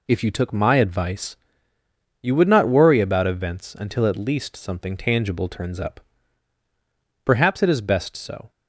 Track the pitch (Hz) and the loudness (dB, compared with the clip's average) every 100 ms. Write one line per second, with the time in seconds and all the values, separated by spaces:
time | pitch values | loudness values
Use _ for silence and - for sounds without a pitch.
0 | - 120 113 - 127 104 107 135 104 90 | -2 0 0 -2 -4 0 2 4 2 -2
1 | 87 101 - - _ _ _ _ _ _ | -6 -6 -12 -16 _ _ _ _ _ _
2 | _ _ 123 139 175 214 123 127 160 131 | _ _ -2 2 4 4 6 6 6 6
3 | 98 95 92 92 90 90 - - 101 - | 2 0 0 -2 -6 -8 -12 -10 -6 0
4 | 110 92 104 143 - - - 90 92 95 | 0 0 -4 -4 -6 -14 -10 -8 -8 -6
5 | - 117 104 87 92 - 90 90 90 - | -2 -2 -2 -4 -6 -6 -8 -6 -8 -10
6 | _ _ _ _ _ _ _ _ _ _ | _ _ _ _ _ _ _ _ _ _
7 | _ _ - 117 175 - 185 139 101 95 | _ _ 0 2 2 2 0 0 0 -2
8 | - - - - - _ | -2 -16 -14 -14 -16 _